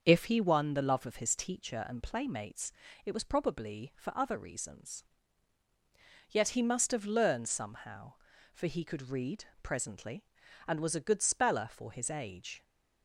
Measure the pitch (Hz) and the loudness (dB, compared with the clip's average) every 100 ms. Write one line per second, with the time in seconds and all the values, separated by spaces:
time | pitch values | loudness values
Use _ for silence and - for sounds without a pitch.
0 | - 170 - 226 180 151 147 143 135 131 | 10 8 8 2 6 4 4 2 2 2
1 | 127 - 117 - - 180 - 117 - 123 | 0 -6 -4 -4 -4 -8 -6 -6 -6 -6
2 | - 226 277 127 104 - - _ - - | -6 -4 -4 -4 -8 -8 -10 _ -20 -12
3 | - 220 - 277 277 - 107 104 127 - | -8 -6 0 2 2 -2 -8 -8 -10 -8
4 | - - 269 208 92 175 - - - - | -6 -2 -2 -4 -6 -8 -10 -10 -14 -16
5 | _ _ _ _ _ _ _ _ _ _ | _ _ _ _ _ _ _ _ _ _
6 | - - _ 214 208 254 233 240 - 240 | -20 -20 _ 2 2 2 2 2 2 0
7 | 202 220 208 123 113 - 104 - 113 101 | 0 4 4 4 -2 -4 -6 -10 -12 -12
8 | 120 - - - - - 170 156 160 156 | -14 -18 -20 -20 -20 -6 -4 -2 -4 -6
9 | 127 135 127 214 - - - 135 - 98 | -4 -2 -2 -6 -12 -14 -4 -4 -4 -8
10 | 107 160 _ _ - - - 160 160 160 | -10 -10 _ _ -20 -14 -4 0 0 0
11 | 135 208 - - 247 135 110 - 110 127 | 2 2 2 4 4 4 -2 -10 -12 -6
12 | 123 151 110 92 - - _ _ _ _ | -6 -4 -8 -10 -12 -14 _ _ _ _